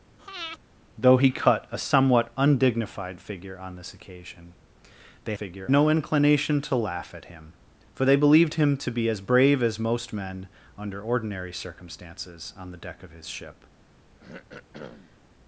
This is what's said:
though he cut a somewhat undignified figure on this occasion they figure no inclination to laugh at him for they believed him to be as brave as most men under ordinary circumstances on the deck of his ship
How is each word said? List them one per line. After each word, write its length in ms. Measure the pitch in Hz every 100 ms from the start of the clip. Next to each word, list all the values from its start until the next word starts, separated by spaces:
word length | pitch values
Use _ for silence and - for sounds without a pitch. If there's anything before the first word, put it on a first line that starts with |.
| _ _ - 381 330 330 _ - _ -
though 200 | 127 127
he 140 | 135
cut 360 | - 135 107 -
a 60 | 113
somewhat 540 | - 139 135 123 - -
undignified 840 | 139 131 131 113 110 - 92 92
figure 360 | - 98 95 95
on 180 | 92
this 180 | 90 87
occasion 600 | - - 90 87 - 85 - _ _ - - - -
they 120 | -
figure 360 | 104 101 92 95
no 180 | 143 151
inclination 720 | 151 - 151 147 147 - 147
to 140 | -
laugh 400 | 123 104 87 -
at 120 | 85 -
him 260 | 82 78 - - _ _
for 100 | -
they 120 | 131 143
believed 380 | 147 156 165
him 220 | - 147 139
to 140 | -
be 160 | 117 113
as 140 | 104
brave 420 | 98 123 139 139
as 160 | 117 107
most 340 | 113 117 -
men 360 | 104 95 95 95 - - -
under 240 | 104 98
ordinary 520 | 107 123 110 95 90
circumstances 1000 | 87 90 85 87 - 85 82 92 85 - 98
on 160 | 92
the 40 | 90
deck 240 | 90 -
of 120 | 87
his 160 | 82 80
ship 360 | - 80 - - _ _ _ _ - - 170 _ 165 _ 151 139 113 87 _ _ _